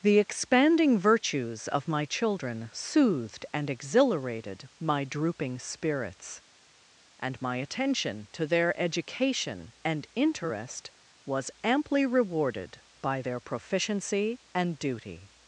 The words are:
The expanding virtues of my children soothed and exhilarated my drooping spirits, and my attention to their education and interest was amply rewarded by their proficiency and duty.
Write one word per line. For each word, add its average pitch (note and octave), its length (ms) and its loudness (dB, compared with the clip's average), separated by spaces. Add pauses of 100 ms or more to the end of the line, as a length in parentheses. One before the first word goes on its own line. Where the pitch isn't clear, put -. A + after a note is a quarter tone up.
The G#3 140 6
expanding C4+ 800 6
virtues D3+ 680 2
of C#3 200 -2
my D3+ 180 0
children B2 680 -4
soothed F3 800 0
and D3 160 -2
exhilarated C3+ 960 0 (120)
my D3+ 240 0
drooping C#3 560 -4
spirits, - 840 -6 (800)
and C3 200 -6
my B2 180 -4
attention C#3 760 -4
to D#3+ 160 -4
their E3+ 340 2
education E3 920 -4 (140)
and D#3 300 -2
interest E3 760 -4 (340)
was C3+ 280 -4 (120)
amply C#4 440 2
rewarded D#3+ 720 0 (240)
by C3+ 180 -2
their B2 220 -4
proficiency G3+ 1000 -2 (160)
and F3 240 -2
duty. G#2 540 -6 (140)